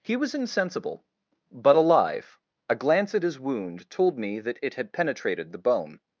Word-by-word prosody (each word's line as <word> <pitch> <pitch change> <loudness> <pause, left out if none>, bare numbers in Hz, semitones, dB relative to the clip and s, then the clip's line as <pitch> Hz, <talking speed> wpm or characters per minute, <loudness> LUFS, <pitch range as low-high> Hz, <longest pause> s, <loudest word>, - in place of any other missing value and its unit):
He 225 - -1
was 295 +3 -2
insensible, 230 -9 -3 0.5
but 140 +4 +6
alive. 160 0 +4 0.3
A - - +3
glance 195 - +2
at 210 - +1
his 170 -6 -2
wound 100 -10 -6
told 180 -9 +1
me 105 0 -5
that 120 +2 -6
it - - -4
had - - -7
penetrated 80 - -2
the - - -11
bone. 90 -7 -1
150 Hz, 175 wpm, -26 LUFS, -, 0.5 s, but